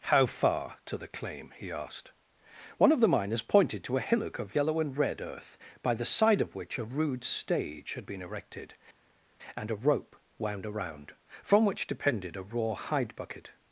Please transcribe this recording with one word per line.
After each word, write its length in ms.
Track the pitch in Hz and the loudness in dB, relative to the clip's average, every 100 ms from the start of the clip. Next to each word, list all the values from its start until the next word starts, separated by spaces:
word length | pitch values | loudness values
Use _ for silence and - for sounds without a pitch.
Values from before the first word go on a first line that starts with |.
"How 200 | - 143 | 4 4
far 520 | 131 - 127 78 65 - | 4 2 0 2 -6 -14
to 120 | - 95 | -10 -8
the 100 | 90 | -8
claim?" 460 | - 101 73 67 | -10 -8 -10 -12
he 160 | - 95 | -12 -8
asked. 400 | 80 76 - - _ _ _ _ - - - | -6 -8 -10 -14 _ _ _ _ -20 -20 4
One 120 | 214 | 6
of 100 | 294 | 6
the 60 | 220 | 6
miners 360 | 131 98 113 | 4 2 -2
pointed 400 | - 202 160 101 | 6 6 6 -2
to 140 | - 127 | -2 -2
a 40 | |
hillock 380 | - 233 85 - | 2 0 0 -6
of 180 | 104 143 | -4 0
yellow 240 | 147 160 | 0 0
and 180 | 156 135 | -2 0
red 220 | 127 80 | 0 -2
earth 380 | 87 69 - - - - | -8 -10 -14 -20 -20 -4
by 120 | 131 | 0
the 120 | 113 117 | 0 0
side 340 | - 220 196 | 2 4 4
of 160 | 117 95 | 2 -4
which 220 | 90 - | -6 -6
a 80 | 113 | -4
rude 400 | 135 156 127 - | -2 0 -2 -4
stage 680 | - - 170 82 76 - 127 | -6 -2 -2 -2 -8 -10 -10
had 100 | 101 | -8
been 160 | 98 | -10
erected, 540 | 90 104 - 92 73 - - _ _ _ _ _ - - | -6 -8 -10 -14 -14 -18 -20 _ _ _ _ _ -12 -8
and 140 | 110 | -6
a 60 | 107 | 0
rope 400 | 131 131 - - _ _ | 2 0 -2 -20 _ _
wound 260 | 107 101 | -4 -4
around, 500 | 107 104 90 76 73 - _ - | -6 -6 -6 -8 -16 -20 _ -20
from 240 | - 208 214 | 4 6 6
which 200 | - - | 0 -4
depended 480 | 131 147 113 90 | 0 0 0 -4
a 80 | 92 | -8
raw 320 | 95 117 113 | -4 -2 -2
hide 400 | 104 - 147 110 | -4 -2 -2 -2
bucket. 380 | - - 87 - _ _ | -6 -10 -12 -14 _ _